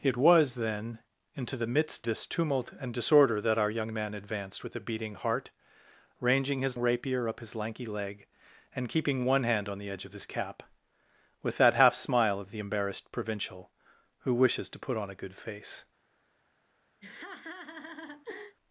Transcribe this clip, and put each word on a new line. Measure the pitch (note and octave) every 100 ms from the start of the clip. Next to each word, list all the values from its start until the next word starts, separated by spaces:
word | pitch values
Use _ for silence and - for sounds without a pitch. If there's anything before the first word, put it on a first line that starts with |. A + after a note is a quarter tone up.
It | C#3 A#2+
was, | D3 E3+ C#3
then, | A#2+ A2+ G#2+ A2+ A2+ _ _ _
into | - B2
the | B2 A#2
midst | C3+ D#3+ -
this | A#2 A2 -
tumult | - D#3+ C3+ A#2 -
and | C3
disorder | A#2+ - D3+ C3 G#2+
that | A2 A2
our | G#2+
young | A2+ A2+
man | A2 G#2+
advanced | G#2 G#2 G#2+ G2 -
with | A#2+
a | A#2+
beating | G#2 A2 A2
heart, | G#2 A#2 B2 - _ _ _ - - _ _
ranging | A#2+ C3+ C3+ C3+
his | C3 A#2+
rapier | A#2+ A#2+ C3+ B2+ A#2
up | -
his | A2+
lanky | A2 G#2+ A2+ A2+
leg, | G#2 G2+ G2+ - _ - - _
and | - B2
keeping | D#3+ D3+ C3
one | B2 C3+
hand | A#2+ G#2+ G2+
on | G2
the | G2+
edge | G2
of | F#2+
his | G2 -
cap, | A#2+ G2 - - _ _ _ _ _ _ _
with | B2+ -
that | B2+
half | A#2 B2+
smile | - - B2 A2 G2+
of | F#2+
the | G#2+
embarrassed | G2+ G#2 G2+ - -
provincial | - G#2+ G#2+ - F#2 G2+ _ _ _ _ _
who | C3+
wishes | A#2+ B2+ - G2
to | A2+
put | - A2+
on | G2
a |
good | G2 F#2+
face. | F#2+ - G#2 - - - _ _ _ _ _ _ _ _ _ _ _ G3 - F#4 E4+ E4 F#4 D4+ D#4+ D#4 D4+ D4+ D4 - G4+ G#4 _ _